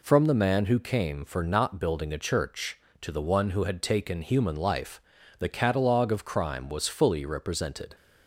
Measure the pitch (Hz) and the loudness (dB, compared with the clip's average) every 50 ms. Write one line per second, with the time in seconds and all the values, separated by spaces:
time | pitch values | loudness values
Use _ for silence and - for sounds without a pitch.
0 | _ - 143 147 151 156 143 110 101 95 95 101 104 98 120 120 - - - 120 | _ 6 6 6 8 6 4 4 4 4 4 4 4 4 2 2 2 0 0 0
1 | 92 76 71 71 73 - - 90 85 85 92 107 123 - - 85 - 85 82 80 | 0 -2 -4 -6 -10 -6 -4 -4 -2 2 2 2 0 0 -2 -4 -2 -2 -2 -2
2 | 78 76 76 76 - - 135 107 71 - - - - - - _ _ _ _ _ | -4 -6 -6 -6 -4 -2 0 0 0 -2 -6 -10 -10 -10 -10 _ _ _ _ _
3 | - - 76 76 73 82 95 98 101 101 87 104 92 92 92 85 - - 110 104 | -12 -6 -6 -4 0 2 2 2 2 0 0 -2 -2 -2 -4 -6 -2 0 0 0
4 | 98 - 90 85 82 - 127 139 120 87 76 76 85 101 87 65 - - - - | 0 -2 -6 -6 -2 0 0 2 2 0 -2 -2 -2 -2 -2 -2 -6 -10 -14 -20
5 | _ _ _ - - - - _ 90 85 - - 123 120 123 135 131 123 120 120 | _ _ _ -20 -20 -20 -8 _ -6 -6 -2 0 0 2 2 2 2 4 4 4
6 | 123 110 110 101 - - - 107 87 76 67 65 65 69 73 76 - - - - | 2 2 0 -4 -4 -4 -2 -2 -2 -2 -4 -6 -6 -6 -6 -4 -4 -6 0 2
7 | 160 120 85 76 69 71 76 69 - - 85 - 85 73 71 - - - - - | 2 2 2 0 -4 -4 -6 -4 -4 -4 -4 -2 -4 -6 -6 -10 -12 -14 -14 -20
8 | _ _ _ _ _ | _ _ _ _ _